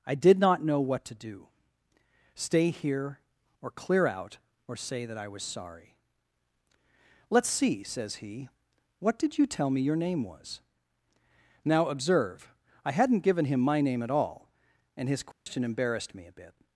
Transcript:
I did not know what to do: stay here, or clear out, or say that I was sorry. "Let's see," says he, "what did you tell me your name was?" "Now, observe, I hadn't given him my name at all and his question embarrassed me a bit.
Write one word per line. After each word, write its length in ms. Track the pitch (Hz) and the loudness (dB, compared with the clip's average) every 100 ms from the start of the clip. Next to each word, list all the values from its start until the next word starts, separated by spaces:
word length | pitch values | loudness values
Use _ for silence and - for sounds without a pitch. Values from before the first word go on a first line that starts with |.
I 100 | - | -6
did 240 | 135 170 190 | 4 6 8
not 240 | 196 180 | 6 4
know 180 | 156 143 | 2 0
what 240 | 131 127 | 0 -2
to 100 | - | -4
do: 320 | 110 113 98 - _ _ _ _ _ _ _ _ | -14 -14 -14 -18 _ _ _ _ _ _ _ _
stay 340 | - - 165 170 | -12 2 4 4
here, 500 | - 147 139 139 139 _ _ _ _ | 0 -2 -2 -4 -8 _ _ _ _
or 100 | 120 | -12
clear 360 | - - 190 156 | -12 0 4 4
out, 300 | 95 90 - _ _ - | 0 -12 -16 _ _ -12
or 80 | |
say 300 | 120 - 127 | -10 -6 -6
that 120 | 120 110 | -6 -8
I 100 | 104 | -8
was 160 | 101 | -10
sorry. 520 | - - 87 85 85 _ _ _ _ _ _ _ _ _ _ _ _ _ _ | -10 -10 -12 -16 -20 _ _ _ _ _ _ _ _ _ _ _ _ _ _
"Let's 200 | 233 - | 2 2
see," 340 | - 254 110 | 0 0 0
says 320 | 101 127 107 | -6 -8 -8
he, 340 | - 107 110 135 _ _ _ _ _ | -8 -12 -12 -14 _ _ _ _ _
"what 200 | 196 226 | -4 0
did 180 | 294 - | -2 0
you 80 | |
tell 240 | 285 - 139 | 0 2 0
me 120 | 135 | 2
your 140 | 135 | 2
name 280 | 160 170 175 | 0 0 -2
was?" 380 | 104 78 - - _ _ _ _ _ _ _ _ _ _ | -4 -10 -16 -18 _ _ _ _ _ _ _ _ _ _
"Now, 260 | 151 160 160 | 0 2 2
observe, 600 | 139 139 180 101 92 - _ _ _ | -2 2 2 2 -6 -20 _ _ _
I 80 | 143 | -4
hadn't 280 | 143 262 220 | 2 4 4
given 260 | 190 175 | 4 2
him 140 | 139 135 | 2 2
my 220 | 131 151 | 2 2
name 200 | 143 123 | 2 0
at 100 | 117 | 0
all 400 | 143 95 - _ _ _ _ _ - | 0 0 -6 _ _ _ _ _ -8
and 120 | 127 | -4
his 140 | 139 | -4
question 400 | - _ - 131 | -6 _ -8 -6
embarrassed 500 | 120 113 123 113 - | -4 -2 -2 -2 -8
me 140 | 95 87 | -14 -18
a 40 | |
bit. 220 | 87 85 _ _ | -20 -20 _ _